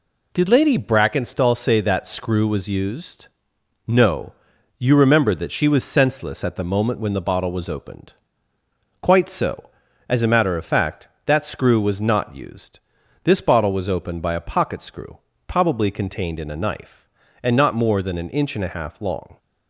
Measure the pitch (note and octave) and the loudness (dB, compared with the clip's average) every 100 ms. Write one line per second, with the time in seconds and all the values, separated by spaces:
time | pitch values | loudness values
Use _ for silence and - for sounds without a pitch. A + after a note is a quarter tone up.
0 | _ _ _ - F3+ B3 D#4 A#3+ G#2+ G#2+ | _ _ _ -2 4 4 4 0 2 2
1 | G#2+ C#3+ A#2+ - B2 A#2+ - A2 G2+ F#2 | 2 0 -4 0 2 2 2 2 2 -2
2 | - - - G#2+ G#2+ G#2 F#2 G2 G2 B2+ | -4 -10 0 0 2 0 -2 -2 -2 -6
3 | - - - _ _ _ _ _ - A#2+ | -12 -20 -20 _ _ _ _ _ 0 4
4 | G#2+ D2 - _ _ _ _ _ B2 C#3+ | 4 2 -8 _ _ _ _ _ 4 6
5 | C3+ D3+ A#2 E2+ E2 - D3 C#3+ - - | 6 6 4 0 -4 -2 0 0 0 2
6 | C3 - D#2 - F2+ - F2 G2 A2+ D#2+ | 2 0 -10 -6 -6 -4 -2 0 -2 -2
7 | G#2+ G2 F2 F#2 F2+ F2+ F2 D2 - - | -4 -2 -2 -2 -2 -4 -6 -8 -10 -18
8 | - _ _ _ _ _ _ _ _ _ | -20 _ _ _ _ _ _ _ _ _
9 | - F#3+ - - E2+ - - _ _ _ | 2 2 2 -4 -4 -4 -16 _ _ _
10 | - B2 A2+ A#2 G2+ E2+ - C3+ D#2 - | -6 -2 2 2 2 -2 -2 -2 -2 -6
11 | - _ - D3+ - - B2+ A2+ G#2 G2 | -20 _ -2 -2 -2 0 2 4 2 -2
12 | G#2+ G#2+ - C2+ A1+ - - - _ _ | 0 -2 -2 -12 -16 -16 -20 -20 _ _
13 | _ _ - F#3 - A#2+ G#2 F#2+ F#2 F2+ | _ _ 0 2 4 2 2 -2 -2 -4
14 | F2 E2+ E2+ E2+ - F#3 D#3+ F2+ - - | -4 -6 -4 -4 -4 -4 -4 -6 -12 -16
15 | G#1 - _ _ - F3+ F3 A2+ G#2 - | -16 -18 _ _ -6 0 0 0 -2 -2
16 | F#2+ - F2 D#2 D2+ D2+ G2+ - - _ | -6 -4 -6 -6 -8 -4 -6 -6 -14 _
17 | _ _ _ _ B2 A#2+ C#3+ A2+ A#2 G2+ | _ _ _ _ 0 2 2 2 0 0
18 | F#2+ F2 E2+ C#3+ C#3+ A2 F2+ F2 D2+ _ | -2 -6 -4 -4 -4 -4 -6 -6 -10 _
19 | G2+ E2 - - _ _ | -6 -6 -10 -20 _ _